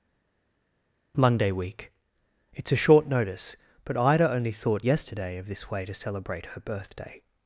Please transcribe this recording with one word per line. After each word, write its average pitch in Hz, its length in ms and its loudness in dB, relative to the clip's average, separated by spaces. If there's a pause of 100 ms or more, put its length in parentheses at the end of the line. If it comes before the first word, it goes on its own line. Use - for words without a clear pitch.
(1160)
"Monday 117 320 4
week. 92 420 -6 (600)
It's - 220 -2
a 120 80 2
short 151 240 8
notice, 117 500 -2 (300)
but 120 100 -4
Ida 143 340 4
only 120 220 -2
thought 107 340 -2
yesterday 101 560 -2
of 95 120 -12
this - 200 -8
way 98 140 -6
to 98 100 -10
celebrate 95 520 -8
her - 160 -14
birthday." - 600 -10 (240)